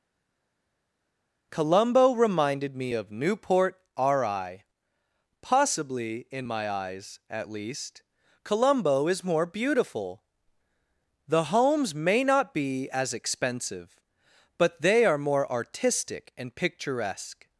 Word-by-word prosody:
Colombo 235 +11 +5
reminded 145 - +1
me 130 -2 -5
of 110 -4 -4
Newport, 185 - 0 0.2
R 135 +1 +2
I 95 -1 -6 0.8
Possibly, 130 - 0
in 130 -1 -8
my 110 -3 -5
eyes, 95 0 -8
at 110 -1 -8
least, 120 - -9 0.4
Colombo 210 - +2
is 185 0 -1
more 165 -2 +1
beautiful. 210 - -2 1.0
The 160 0 +2
homes 260 - +3
may 185 - +2
not 270 -6 +2
be 135 -2 -3
as 130 -2 -2
expensive, 120 -7 -5 0.6
but 170 -1 +1
they 215 +7 +6
are 145 - +3
more 140 -1 0
artistic 245 - -2
and 125 -2 -12
picturesque. 145 -8 -5
145 Hz, 105 wpm, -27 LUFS, -, 1.0 s, they